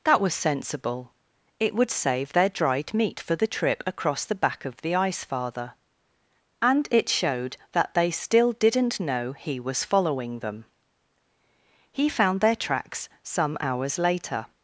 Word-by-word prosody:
That 310 Hz, -1 st, +6 dB
was 190 Hz, -4 st, +1 dB
sensible; 125 Hz, -4 st, -3 dB, 0.5 s
it 220 Hz, -1 st, +1 dB
would 245 Hz, +2 st, +3 dB
save 135 Hz, +1 st, -1 dB
their 180 Hz, +2 st, +5 dB
dried 140 Hz, -5 st, -1 dB
meat 220 Hz, -1 st, 0 dB
for 165 Hz, -, -1 dB
the 220 Hz, +6 st, +1 dB
trip -, -, -1 dB
across 155 Hz, -6 st, -2 dB
the 215 Hz, -, -2 dB
back 190 Hz, -, -1 dB
of 130 Hz, -2 st, -7 dB
the 165 Hz, +2 st, -2 dB
Ice 190 Hz, 0 st, 0 dB
Father. 125 Hz, -2 st, -6 dB, 0.9 s
And 265 Hz, +5 st, +4 dB
it 230 Hz, -1 st, +4 dB
showed 125 Hz, -1 st, 0 dB, 0.2 s
that 170 Hz, -, +1 dB
they 170 Hz, 0 st, +3 dB
still 235 Hz, +7 st, +3 dB
didn't 240 Hz, 0 st, +2 dB
know 130 Hz, -7 st, -2 dB
he 140 Hz, -1 st, -6 dB
was 130 Hz, +1 st, -1 dB
following 135 Hz, -11 st, 0 dB
them. 110 Hz, +1 st, -8 dB, 1.3 s
He 285 Hz, +2 st, +1 dB
found 195 Hz, -9 st, +2 dB
their 220 Hz, +2 st, +5 dB
tracks, -, -, -3 dB
some 150 Hz, 0 st, -1 dB
hours 135 Hz, +1 st, -2 dB
later. 175 Hz, -9 st, -1 dB
165 Hz, 155 wpm, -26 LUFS, 130-215 Hz, 1.3 s, That